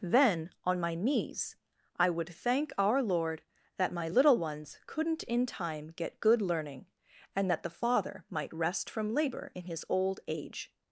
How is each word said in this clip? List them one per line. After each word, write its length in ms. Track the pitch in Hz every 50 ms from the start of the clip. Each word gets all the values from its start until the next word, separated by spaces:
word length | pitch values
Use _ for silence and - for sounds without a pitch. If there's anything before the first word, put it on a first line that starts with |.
Then, 480 | - 170 185 262 285 220 180 160 160 170 - _ _
on 160 | 180 180 180
my 160 | 175 170 165
knees, 600 | 170 180 254 302 233 156 92 - - - - - _ _ _ _ _ _ _ _
I 140 | - 175 185
would 200 | 170 165 165 170
thank 440 | 170 - - 240 254 277 302 302 -
our 260 | - 196 202 240 269 254
Lord 400 | 208 180 170 165 160 160 156 _ _ _ _ _ _ _
that 160 | - 185 - 180
my 160 | 175 165
little 300 | 165 180 233 285 302 254
ones 420 | 202 170 156 151 151 151 - - - _
couldn't 380 | - - 302 311 330 320 320 -
in 220 | - 233 240 254
time 420 | 240 - - 185 165 156 151 151 156
get 300 | 165 - 170 - _ _
good 200 | - 214 233 226
learning, 460 | 208 175 170 160 151 151 135 - - _ _ _ _ _ - - - _ _
and 140 | 202 196 185
that 140 | 170 - -
the 60 | 170
father 540 | - - - 240 247 220 160 - - - - _
might 220 | 185 156 151 - -
rest 360 | 160 165 170 190 - - -
from 240 | - 220 214 208 220
labor 400 | 285 320 269 - - - - _
in 80 | 185 175
his 200 | 175 165 160 - -
old 300 | - 185 190 190 190 - _
age. 460 | - 156 151 - - - - - - _ _ _ _